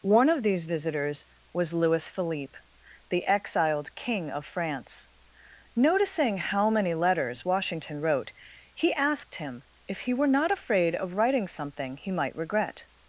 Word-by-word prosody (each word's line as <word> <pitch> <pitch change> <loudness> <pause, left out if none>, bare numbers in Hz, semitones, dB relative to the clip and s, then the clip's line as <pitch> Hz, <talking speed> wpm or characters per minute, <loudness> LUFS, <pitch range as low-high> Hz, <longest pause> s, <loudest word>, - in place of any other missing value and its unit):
One 225 +8 +6
of 325 -4 +2
these 195 -6 +1
visitors 150 -3 -1 0.3
was 175 -1 0
Louis 165 -1 +3
Philippe, 160 -7 -5 0.5
the 180 0 0
exiled 160 -7 +2
King 200 -10 -4
of 145 0 -6
France. 160 -6 -2 0.7
Noticing 315 - +4
how 200 +4 +1
many 205 -6 +1
letters 160 -8 +1
Washington 175 -5 -2
wrote, 160 0 0 0.4
he 335 - +1
asked 285 +1 +2
him 135 -7 -8 0.3
if 195 - -5
he 250 - -1
were 285 +3 +2
not 285 +6 +3
afraid 185 - +1
of 185 -1 -5
writing 230 -1 +2
something 140 -4 -5
he 195 +5 -7
might 180 - -2
regret. 165 +7 -3
180 Hz, 145 wpm, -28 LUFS, 155-220 Hz, 0.7 s, One